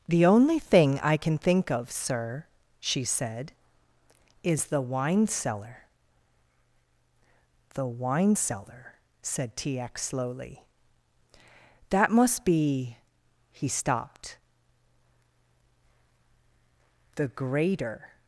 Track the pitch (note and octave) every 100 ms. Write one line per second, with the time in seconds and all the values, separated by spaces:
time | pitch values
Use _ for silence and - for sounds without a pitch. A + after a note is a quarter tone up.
0 | - E3+ E3+ A3 C#4+ D#4+ - F#3+ C#3+ C#3
1 | D3+ D#3 E3 D#3 - F3+ F3+ B2 A#2+ -
2 | - B2 A#2 C3 - _ _ _ - -
3 | A#2+ - A#2+ A2+ D3 _ _ _ _ _
4 | _ _ _ _ F3+ D3 - D3 B2+ C3
5 | C#3 G3 A3 - C3 G#2+ G#2+ A#2+ _ _
6 | _ _ _ _ _ _ _ _ _ _
7 | _ _ _ _ _ _ _ - C3 A#2+
8 | B2 C#3+ G3+ G#3+ - G2+ G#2 B2+ - _
9 | _ _ - - B2 - D3 C3 B2 -
10 | - C3+ B2 B2+ B2 - _ _ _ _
11 | _ _ _ - - - - _ _ F#3+
12 | G#3+ A3+ B3 - - D#3+ D3+ C3+ B2+ -
13 | _ _ _ _ _ - C#3 - - A#2+
14 | - - - - _ _ _ _ _ _
15 | _ _ _ _ _ _ _ _ _ _
16 | _ _ _ _ _ _ _ _ _ _
17 | _ - C#3+ - C3 C#3+ E3+ F#3+ A#2+ G#2+
18 | - _